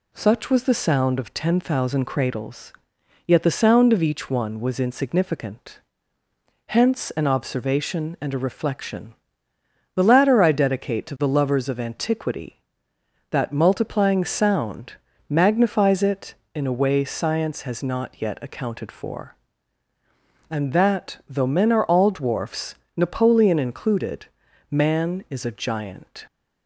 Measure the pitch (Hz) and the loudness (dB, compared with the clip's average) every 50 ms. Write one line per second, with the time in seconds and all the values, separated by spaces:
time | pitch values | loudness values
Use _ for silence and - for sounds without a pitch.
0 | _ _ _ - - 208 226 233 - - 269 247 - - 240 - - 175 147 135 | _ _ _ 0 2 2 2 2 0 0 0 0 2 0 0 0 2 0 2 2
1 | 131 131 127 123 123 - _ - - 165 170 180 - - 160 135 127 127 135 139 | 2 0 0 -2 -4 -8 _ -4 -2 0 0 0 0 -2 -2 0 0 0 0 -2
2 | 127 - - 147 131 127 - 110 110 113 123 - - - - _ _ _ _ _ | -2 -2 -2 -2 -2 -2 -2 -6 -8 -10 -14 -16 -20 -20 -20 _ _ _ _ _
3 | _ _ _ _ _ - 175 160 - 170 - - 226 220 226 240 247 247 226 185 | _ _ _ _ _ 2 2 4 4 2 0 4 4 6 6 6 6 6 4 2
4 | 160 151 147 - - - 131 123 113 107 110 110 117 127 120 127 131 123 - - | 2 0 -2 -4 -6 -2 -2 -2 -2 -2 -4 -4 -4 -4 -2 -2 -2 -4 -2 -4
5 | 143 127 - 175 190 - 160 - - 104 107 - _ - - - _ _ _ _ | -6 -2 0 -2 -2 -2 -6 -6 -6 -10 -10 -12 _ -20 -20 -20 _ _ _ _
6 | _ _ _ _ _ _ _ _ _ _ _ _ _ - - 226 247 254 254 - | _ _ _ _ _ _ _ _ _ _ _ _ _ 0 2 4 4 4 2 -2
7 | - - - 156 151 143 135 131 131 - - 131 113 135 135 143 143 - - 165 | -6 -6 -4 -2 2 2 2 0 -2 -4 -6 -4 -2 0 0 0 -2 -2 -6 -4
8 | 156 160 170 _ - 143 131 127 127 127 - - - 147 131 - - - - 92 | -6 -6 -8 _ -8 -6 -4 -4 -4 -4 -6 -4 -4 -4 -4 -4 -10 -10 -10 -10
9 | 92 110 - _ _ _ _ _ _ _ _ _ _ _ _ _ _ _ _ 185 | -10 -14 -20 _ _ _ _ _ _ _ _ _ _ _ _ _ _ _ _ 2
10 | 185 208 240 262 277 277 262 220 185 160 147 131 143 131 135 127 - - 117 110 | 4 6 6 6 6 4 4 6 4 4 4 2 0 0 0 -4 -4 -4 -4 -4
11 | - - 143 - 147 135 135 147 147 135 143 135 120 135 123 117 120 117 117 - | -4 -6 -6 -2 -2 0 2 2 2 2 0 -2 -2 -4 -6 -4 -6 -8 -8 -8
12 | - - 226 220 - 131 - - - - _ _ _ _ _ _ _ _ _ _ | -4 -4 -4 -2 -2 -6 -6 -6 -10 -14 _ _ _ _ _ _ _ _ _ _
13 | _ _ _ _ _ _ - 143 131 - 143 143 160 180 196 - 220 - - 214 | _ _ _ _ _ _ -2 -2 -2 0 0 2 4 4 4 2 -2 -2 0 0
14 | 202 196 196 190 180 - - - 214 208 202 160 120 107 80 82 123 - - - | 2 2 2 0 -2 -2 -2 0 2 2 2 0 -2 -4 -6 -10 -14 -18 -20 -20
15 | _ _ _ _ _ _ 143 160 180 208 214 226 233 220 - 214 202 196 196 180 | _ _ _ _ _ _ 0 2 2 2 4 2 0 2 2 2 4 4 4 2
16 | 202 196 196 196 - - - _ _ _ _ 156 139 135 127 120 139 135 139 143 | 2 0 -2 -4 -8 -18 -18 _ _ _ _ -4 -4 -2 0 0 0 2 2 0
17 | 139 135 - - 175 156 156 160 160 156 147 - - 127 120 - 135 131 131 127 | 0 -2 -6 -4 -2 -2 0 0 -2 -4 -4 -6 -8 -8 -8 -6 -4 -4 -4 -4
18 | 127 - - - 110 107 92 - - 123 - - 135 117 117 - - - - - | -6 -8 -8 -6 -6 -6 -6 -6 -12 -14 -10 -8 -6 -6 -6 -8 -10 -12 -10 -12
19 | - 104 98 - - - - _ _ _ _ _ _ _ _ _ _ _ _ _ | -10 -8 -8 -10 -12 -14 -20 _ _ _ _ _ _ _ _ _ _ _ _ _
20 | _ _ _ _ _ _ _ _ _ _ 160 147 143 135 127 170 190 202 196 185 | _ _ _ _ _ _ _ _ _ _ -4 -4 -4 0 2 2 2 2 2 -2
21 | - - - - _ - 131 139 131 127 139 170 208 226 233 226 - - 170 180 | -6 -12 -20 -20 _ -8 -2 -2 0 0 2 2 2 2 2 2 2 2 4 4
22 | 196 208 185 - 139 123 113 95 98 - - - - - - _ _ _ _ - | 4 2 0 -2 -2 -2 -2 -2 -4 -6 -8 -12 -12 -12 -16 _ _ _ _ -2
23 | 175 175 - - 226 233 233 226 220 196 170 151 131 123 120 - - 220 214 180 | -2 -2 0 2 4 4 6 6 4 4 4 2 0 -2 -6 -4 -2 0 0 0
24 | 127 95 73 - - _ _ _ _ _ _ _ _ _ 143 143 147 156 156 160 | -2 -4 -8 -10 -14 _ _ _ _ _ _ _ _ _ 0 0 2 2 2 0
25 | 165 170 180 185 - _ 139 127 - 120 107 - - 127 113 110 107 98 95 101 | -2 -2 -4 -6 -8 _ -10 -6 -6 -8 -8 -6 -6 -4 -4 -4 -6 -8 -12 -14
26 | - _ _ - - - _ _ _ _ _ _ _ | -18 _ _ -20 -20 -20 _ _ _ _ _ _ _